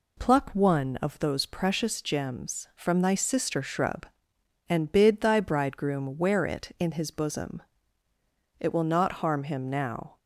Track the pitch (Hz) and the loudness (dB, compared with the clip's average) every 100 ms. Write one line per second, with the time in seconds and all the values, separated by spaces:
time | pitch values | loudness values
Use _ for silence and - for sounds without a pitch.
0 | _ _ - 262 - 190 196 160 135 127 | _ _ 4 4 4 2 4 4 0 -2
1 | 147 - 156 139 - - 190 190 220 - | -4 -2 -2 -2 -4 -2 -2 0 -2 -4
2 | - 147 135 127 - - - _ - 175 | -4 -4 -4 -8 -8 -10 -12 _ 0 2
3 | 185 196 - 262 - - 143 - 139 - | 4 2 0 0 0 -4 -4 -2 -2 -2
4 | - _ _ _ _ _ _ 170 151 196 | -12 _ _ _ _ _ _ 0 2 6
5 | 214 214 220 220 185 151 139 - 143 139 | 6 6 2 2 2 0 0 -2 -4 -4
6 | 135 143 180 202 156 - - - 170 151 | -6 -2 0 2 0 -4 -10 -4 -2 -2
7 | 156 - 151 - - 170 _ _ _ _ | -6 -4 -4 -4 -8 -12 _ _ _ _
8 | _ _ _ _ _ _ 160 170 160 165 | _ _ _ _ _ _ -2 0 0 2
9 | 185 - 170 143 139 139 131 139 131 113 | 0 0 -2 -2 -2 -6 -4 -4 -4 -6
10 | - _ | -12 _